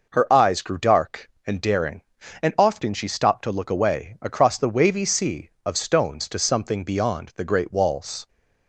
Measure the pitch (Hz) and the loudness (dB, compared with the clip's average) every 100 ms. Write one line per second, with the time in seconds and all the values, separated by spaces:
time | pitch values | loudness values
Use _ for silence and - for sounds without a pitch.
0 | _ - - 135 107 90 - 92 113 101 | _ 0 6 6 6 2 -4 -2 4 4
1 | 78 - - _ - 98 107 98 80 - | 2 -10 -20 _ -8 -4 0 0 0 -6
2 | _ _ - - 160 - 208 - 113 98 | _ _ -20 -4 -2 2 2 2 -6 -4
3 | 101 - 110 - 117 98 92 92 107 78 | -8 0 0 2 -4 -6 -4 0 0 0
4 | 82 110 107 - 127 - 123 110 180 196 | -6 -12 -12 2 2 4 -2 2 2 0
5 | 196 - 175 78 - _ - 87 - 165 | -4 -2 -4 -6 -14 _ -6 -6 0 0
6 | 92 73 - 101 - 117 107 104 92 98 | 0 -6 -10 -6 -2 -2 -2 -6 -2 -2
7 | 113 85 - - 90 98 85 98 92 69 | -2 -4 -10 -10 -2 -2 -2 0 0 -2
8 | - - - _ _ _ | -10 -14 -16 _ _ _